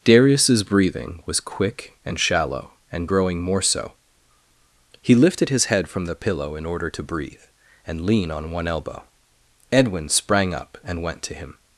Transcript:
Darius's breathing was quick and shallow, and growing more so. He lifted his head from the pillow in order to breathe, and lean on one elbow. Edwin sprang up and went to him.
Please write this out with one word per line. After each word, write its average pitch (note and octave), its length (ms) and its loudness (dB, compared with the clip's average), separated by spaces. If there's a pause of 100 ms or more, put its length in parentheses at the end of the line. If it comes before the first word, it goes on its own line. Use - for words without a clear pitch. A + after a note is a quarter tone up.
Darius's B2+ 600 6
breathing F#2 600 0
was E2+ 140 -4
quick - 560 -6 (100)
and F2 140 -6
shallow, C#2+ 520 -2 (200)
and E2+ 160 -6
growing F#2 360 0
more F#2 220 -2
so. - 300 -2 (1080)
He B2 140 4
lifted D#3 340 4
his C3 180 0
head F#2+ 220 0
from F2+ 180 -6
the E2+ 80 -6
pillow D2+ 400 -4
in D#2 100 -8
order E2 240 -6
to - 140 -10
breathe, D2+ 400 -8 (440)
and E2 160 -8
lean F#2+ 280 0
on D#2 200 -8
one E2+ 160 -4
elbow. D#2+ 360 -6 (680)
Edwin F#2+ 380 2
sprang G2 460 0
up - 300 -12
and E2+ 180 -6
went E2 200 -6
to - 120 -12
him. D2 240 -16 (180)